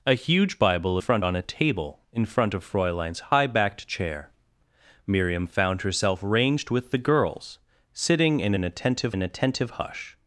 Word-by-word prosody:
A 130 -1 +5
huge 190 +9 +2
Bible 90 - +2
front 105 0 +1
on 90 0 0
a 90 - -2
table 135 - -2
in 115 -1 -1
front 110 -1 0
of 95 - -7
Fräulein's 85 -4 -2
high 140 -1 +6
backed 100 -5 0
chair. 75 -6 -5 0.8
Miriam 90 -2 0
found 95 +2 0
herself 95 -1 0
ranged 120 +8 +2
with 125 +1 -1
the 135 - +1
girls, 145 +4 0 0.3
sitting 165 -4 +3
in 100 0 0
an 95 -2 0
attentive 125 +5 -2
an 95 -3 -3
attentive 125 +7 -2
hush. - - -9
100 Hz, 165 wpm, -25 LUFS, 90-130 Hz, 0.8 s, high